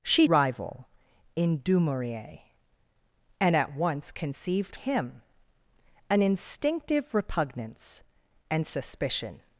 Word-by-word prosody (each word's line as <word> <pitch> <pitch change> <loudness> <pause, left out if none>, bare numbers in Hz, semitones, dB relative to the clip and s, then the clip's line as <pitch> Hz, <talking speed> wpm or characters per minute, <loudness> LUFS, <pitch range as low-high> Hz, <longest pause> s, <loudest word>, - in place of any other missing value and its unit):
She 410 -10 +7
rival 130 - +2 0.5
in 165 -2 +2
Dumouriez, 130 -10 0 1.0
and 175 -4 +5
at 145 -1 +1
once 155 -3 -1
conceived 180 +6 -4
him 255 - -3 0.9
an 205 +1 +5
instinctive 295 - 0
repugnance 135 - -3 0.5
and 160 0 0
suspicion. - - -3
170 Hz, 90 wpm, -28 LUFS, 140-200 Hz, 1.0 s, She